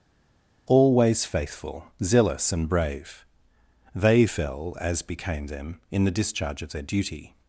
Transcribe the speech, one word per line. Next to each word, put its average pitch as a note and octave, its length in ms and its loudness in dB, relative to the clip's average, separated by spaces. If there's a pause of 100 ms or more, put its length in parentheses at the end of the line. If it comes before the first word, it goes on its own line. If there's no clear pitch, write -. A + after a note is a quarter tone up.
(680)
Always B2 540 6
faithful, - 640 -8 (180)
zealous, F#2+ 480 2
and E2 160 -2
brave, D#2 560 -4 (720)
they A2 300 6
fell, D2+ 580 -4
as E2+ 220 -4
became D#2 440 -8
them, D2 320 -10 (120)
in G2 140 2
the G2 60 2
discharge F2 520 -4
of D#2 80 -12
their D2+ 180 -10
duty. F2+ 460 -6 (140)